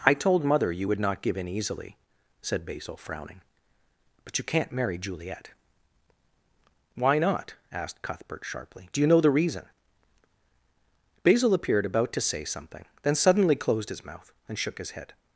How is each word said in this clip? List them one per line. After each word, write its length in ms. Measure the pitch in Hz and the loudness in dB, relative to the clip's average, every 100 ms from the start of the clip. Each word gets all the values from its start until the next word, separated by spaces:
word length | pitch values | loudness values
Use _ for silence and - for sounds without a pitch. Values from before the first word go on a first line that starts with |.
"I 80 | - | 4
told 300 | 143 196 180 | 4 2 2
mother 280 | 143 147 101 | 4 2 2
you 180 | 87 98 | -2 -2
would 120 | 101 | 0
not 220 | 101 95 | 0 -2
give 160 | 120 92 | -4 -4
in 120 | 90 | -4
easily," 480 | 98 104 80 - - _ _ _ _ | -6 -6 -8 -10 -16 _ _ _ _
said 240 | - 90 | -6 -6
Basil, 300 | 82 76 - | -4 -10 -10
frowning, 460 | 80 - 78 76 92 _ _ _ _ _ _ _ _ | -12 -10 -10 -10 -16 _ _ _ _ _ _ _ _
"but 160 | - - | -8 -8
you 60 | |
can't 260 | - 165 - | -2 -2 -2
marry 260 | 127 120 87 | -4 -4 -4
Juliet." 540 | 98 85 87 87 - _ _ _ _ _ _ _ _ _ _ _ _ _ _ | -8 -8 -10 -12 -14 _ _ _ _ _ _ _ _ _ _ _ _ _ _
"Why 240 | - 127 147 | -2 2 2
not?" 360 | 175 147 - - _ | 2 0 -6 -20 _
asked 320 | 90 82 - | -8 -8 -8
Cuthbert 440 | - - - - | -10 -10 -10 -12
sharply; 440 | - - - - 92 | -8 -10 -10 -18 -6
"do 80 | 139 | 0
you 60 | 147 | 6
know 140 | 165 | 8
the 100 | 156 | 6
reason?" 360 | 139 170 95 - _ _ _ _ _ _ _ _ _ _ _ _ _ _ _ | 4 2 -2 -12 _ _ _ _ _ _ _ _ _ _ _ _ _ _ _
Basil 300 | 165 240 240 | 4 4 4
appeared 320 | 190 - 104 | 2 2 2
about 280 | 98 113 123 | 2 0 0
to 80 | - | -2
say 240 | - 78 | -4 -6
something, 400 | 76 78 71 80 - _ | -8 -10 -12 -18 -18 _
then 140 | 143 | -2
suddenly 400 | 151 190 185 185 | 4 4 6 4
closed 340 | 147 - 110 104 | 4 2 0 -2
his 160 | 95 | -10
mouth 260 | - 85 - _ - | -12 -16 -18 _ -12
and 100 | 110 | -6
shook 180 | - - | -6 -8
his 140 | 90 | -12
head. 240 | - - - _ | -12 -14 -20 _